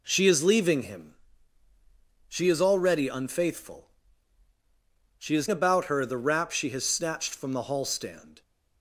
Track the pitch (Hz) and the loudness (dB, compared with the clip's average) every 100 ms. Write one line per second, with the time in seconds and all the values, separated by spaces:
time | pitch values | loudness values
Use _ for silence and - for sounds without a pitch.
0 | - - 190 156 170 226 175 147 104 95 | -2 4 4 6 4 4 4 0 -2 -14
1 | 78 _ - _ _ _ _ _ _ _ | -16 _ -20 _ _ _ _ _ _ _
2 | _ _ _ - 180 160 185 196 180 165 | _ _ _ 0 2 4 4 4 4 2
3 | 139 131 131 - 175 - - 73 _ _ | 0 -4 -6 -2 -2 -4 -16 -20 _ _
4 | _ _ _ _ _ _ _ _ _ _ | _ _ _ _ _ _ _ _ _ _
5 | _ _ - 151 143 180 180 185 - 143 | _ _ -2 -2 0 0 2 2 0 -2
6 | 127 123 131 156 165 - 135 131 - - | -2 -2 0 0 -2 -4 -6 -4 -4 -2
7 | 165 160 - - 139 131 120 139 131 - | -4 -4 -8 -8 -6 -6 -4 -4 -4 -6
8 | 104 82 - 78 _ _ _ _ | -8 -14 -20 -20 _ _ _ _